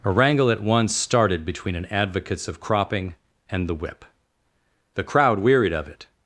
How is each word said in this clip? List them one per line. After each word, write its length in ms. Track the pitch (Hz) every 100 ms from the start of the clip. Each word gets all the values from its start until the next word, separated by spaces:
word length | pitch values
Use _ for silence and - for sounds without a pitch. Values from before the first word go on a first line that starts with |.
A 60 | 104
wrangle 400 | 95 135 147 127
at 140 | 107
once 320 | 104 113 110
started 500 | - - 120 107 87
between 300 | 80 85 104
an 100 | 87
advocates 640 | 90 101 101 92 - 92 -
of 120 | 90
cropping 560 | - 107 98 104 92 - _ _ _
and 200 | 92 85
the 60 |
whip. 280 | 82 82 - - _ _ _ _ _ _ _ _
The 80 | -
crowd 360 | - 143 139 104
wearied 340 | 110 131 98
of 140 | 80 73
it. 200 | - - _